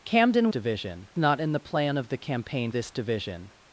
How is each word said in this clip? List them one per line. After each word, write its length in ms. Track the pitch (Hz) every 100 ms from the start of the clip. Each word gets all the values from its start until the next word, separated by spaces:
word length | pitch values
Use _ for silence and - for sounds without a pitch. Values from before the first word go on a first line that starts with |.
Camden 460 | - 226 233 240 226
division 640 | 135 110 107 101 87 101 -
not 240 | 151 143
in 120 | 156
the 80 | 151
plan 360 | - 160 147 143
of 120 | 120
the 100 | 139
campaign 540 | - 127 110 139 117
this 200 | 120 -
division 640 | - 113 110 101 87 90 _ _